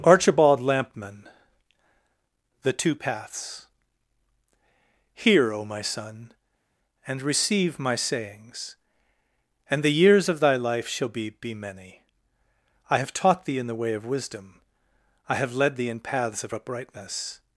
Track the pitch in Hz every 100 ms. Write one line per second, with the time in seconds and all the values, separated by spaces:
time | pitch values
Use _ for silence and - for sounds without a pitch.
0 | 160 185 202 156 151 135 127 135 123 -
1 | 101 101 - _ _ _ _ _ _ _
2 | _ _ _ _ _ _ 131 127 170 147
3 | 135 107 107 - - - - _ _ _
4 | _ _ _ _ _ _ _ _ _ _
5 | _ - 233 190 117 107 107 104 104 -
6 | 107 110 117 _ _ _ _ _ _ _
7 | - 135 139 143 - 208 180 - 131 120
8 | - 127 104 104 113 - - - _ _
9 | _ _ _ _ _ _ _ 139 147 151
10 | 190 202 185 156 147 131 120 120 117 -
11 | 127 117 107 - 120 107 101 95 92 -
12 | _ _ _ _ _ _ _ _ _ 127
13 | 131 - 190 180 - 131 120 113 113 107
14 | 113 135 - 107 95 _ _ _ _ _
15 | _ _ - 117 127 123 143 127 120 113
16 | - 135 117 104 113 110 - 123 127 -
17 | 95 - - - _